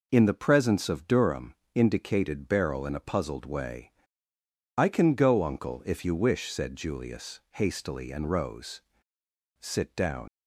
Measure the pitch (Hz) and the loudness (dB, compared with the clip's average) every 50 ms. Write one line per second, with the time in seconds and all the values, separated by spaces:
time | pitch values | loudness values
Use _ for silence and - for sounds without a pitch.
0 | _ _ - 120 110 101 95 _ - - 147 143 123 120 104 90 - - 87 73 | _ _ 6 6 6 6 4 _ 2 4 4 4 6 4 2 2 0 -4 -4 -6
1 | - - 123 123 120 87 71 64 62 60 - _ _ _ _ 123 117 107 104 95 | 0 0 2 4 4 2 0 -4 -10 -14 -18 _ _ _ _ 4 4 4 4 0
2 | - - 110 101 90 73 73 71 69 - 101 101 92 76 69 67 69 71 71 71 | -2 -2 0 0 0 -2 -4 -8 -2 0 0 0 2 0 -2 -4 -4 -6 -6 -6
3 | _ - - 101 80 76 71 64 62 65 73 71 65 62 60 62 62 _ _ _ | _ -4 -4 -2 -2 -2 -8 -10 -8 -8 -6 -6 -6 -6 -10 -12 -16 _ _ _
4 | _ _ _ _ _ _ _ _ _ _ _ _ _ _ _ - 147 190 - - | _ _ _ _ _ _ _ _ _ _ _ _ _ _ _ 0 0 2 4 4
5 | 175 160 143 120 139 131 123 107 85 73 67 - - 64 62 67 - 95 87 - | 4 4 6 6 4 4 6 4 2 0 -4 -6 -8 -10 -10 -8 -4 -6 -6 -2
6 | - 90 85 82 104 127 87 - - - - - 73 64 67 - - 82 71 64 | -2 -2 0 2 2 0 0 0 -4 -8 -6 -6 -6 -6 -8 -8 -8 -6 -6 -6
7 | 62 60 58 57 - - - - _ _ _ - 110 90 - - - - 69 65 | -8 -10 -12 -12 -14 -16 -18 -18 _ _ _ -2 -2 -2 -2 -4 -10 -8 -8 -8
8 | 64 64 67 76 76 76 90 87 73 62 55 58 60 - - - _ _ _ _ | -10 -10 -8 -6 -4 -2 -2 -2 -2 -4 -8 -14 -14 -16 -16 -18 _ _ _ _
9 | _ _ _ _ _ _ _ _ _ _ _ _ - - - 107 85 - _ - | _ _ _ _ _ _ _ _ _ _ _ _ -14 -6 -4 -4 -4 -4 _ -4
10 | 95 82 69 64 55 52 _ _ _ | -2 -2 -2 -6 -12 -16 _ _ _